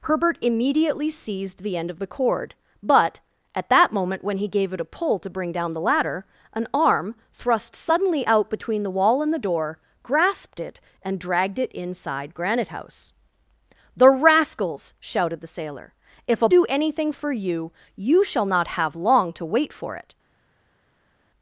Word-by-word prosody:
Herbert 330 +2 +1
immediately 290 +6 0
seized 195 - -2
the 195 -3 -4
end 170 +1 -5
of 175 - -17
the 195 - -6
cord, 255 +5 -2 0.3
but, - - +3 0.3
at - - -6
that 350 -7 +6
moment 190 -2 -3
when 200 0 -3
he 205 +2 -3
gave 195 -2 -2
it 185 - -5
a - - -6
pull 320 - -3
to 195 - -10
bring 185 -2 -6
down 170 -1 -4
the 160 - -6
ladder, 180 +2 0 0.3
an 225 +1 -4
arm, 275 - +2 0.2
thrust 230 -1 0
suddenly 330 -4 +2
out 220 -2 +3
between 215 0 -4
the 200 - -4
wall 200 +8 +2
and 305 0 0
the 325 - -2
door, 160 - -3 0.2
grasped 335 +9 +2
it - - -10 0.2
and 190 -1 -5
dragged 185 +3 -1
it 260 - -3
inside 165 -5 -4
Granite 215 +8 -2
House. - - -5 0.8
"The 255 +1 +8
rascals!" 280 - +4
shouted 165 -2 -3
the 165 - -8
sailor. 150 -5 -9 0.3
"If 235 -1 0
a 225 - +6
do 355 +4 +6
anything 305 +2 -1
for 295 0 -5
you, 175 -7 -4 0.2
you 295 - +3
shall 305 - 0
not 180 -3 -1
have 160 -2 -1
long 185 0 +3
to 170 - -9
wait 240 - -1
for - - -9
it." - - -17
205 Hz, 175 wpm, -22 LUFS, 180-280 Hz, 0.8 s, The